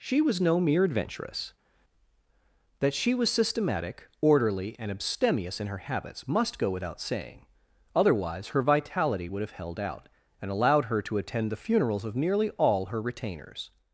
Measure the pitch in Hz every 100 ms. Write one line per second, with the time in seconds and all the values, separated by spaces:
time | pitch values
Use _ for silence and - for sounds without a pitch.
0 | - 262 311 180 175 170 170 156 185 113
1 | - - - - - _ _ _ _ _
2 | _ _ _ _ _ _ _ _ 139 -
3 | 240 254 226 - 220 - 185 92 87 -
4 | - _ 151 147 113 95 98 - 110 98
5 | - - 240 135 87 - 104 98 - 117
6 | - - - 185 233 - 107 92 90 -
7 | - 113 67 - - _ _ _ _ 160
8 | 196 113 87 85 104 139 127 147 147 185
9 | 151 95 87 98 104 - 85 90 98 57
10 | - _ _ _ 98 101 123 147 113 113
11 | - 104 101 117 110 107 - 226 123 104
12 | 110 113 165 202 214 - 147 98 92 113
13 | 113 - 113 80 - - - _ _